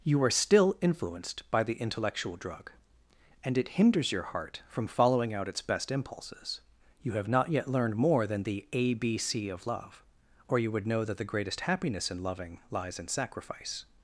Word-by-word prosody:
You 145 Hz, -3 st, +4 dB
are 125 Hz, -, +5 dB
still 200 Hz, -1 st, +7 dB
influenced 160 Hz, -, -2 dB
by 110 Hz, -, +5 dB
the 115 Hz, 0 st, -2 dB
intellectual 110 Hz, -6 st, -3 dB
drug, -, -, -11 dB, 0.7 s
and 130 Hz, -1 st, -1 dB
it 130 Hz, +5 st, -1 dB
hinders 190 Hz, -, +6 dB
your -, -, -2 dB
heart -, -, -7 dB
from -, -, -4 dB
following 120 Hz, -2 st, +4 dB
out 100 Hz, -2 st, -4 dB
its 95 Hz, -, -3 dB
best -, -, -2 dB
impulses. 135 Hz, -1 st, -6 dB, 0.4 s
You -, -, -3 dB
have 105 Hz, -2 st, -3 dB
not 130 Hz, +7 st, +3 dB
yet 140 Hz, -3 st, +1 dB
learned 120 Hz, -5 st, +1 dB
more 140 Hz, -2 st, +5 dB
than 105 Hz, -1 st, -2 dB
the 100 Hz, 0 st, -5 dB
A 125 Hz, -1 st, +2 dB
B 115 Hz, -1 st, -1 dB
C 110 Hz, -4 st, -1 dB
of 90 Hz, -2 st, -9 dB
love, -, -, -7 dB, 0.4 s
or 125 Hz, -, +3 dB
you 115 Hz, -2 st, +1 dB
would 110 Hz, -1 st, -3 dB
know 115 Hz, 0 st, +1 dB
that 105 Hz, -2 st, -5 dB
the 115 Hz, -, -4 dB
greatest 100 Hz, -2 st, -3 dB
happiness 170 Hz, -, 0 dB
in 90 Hz, -2 st, -7 dB
loving 90 Hz, -2 st, -7 dB
lies -, -, -5 dB
in -, -, -11 dB
sacrifice. -, -, -5 dB
115 Hz, 190 wpm, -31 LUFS, 105-130 Hz, 0.7 s, still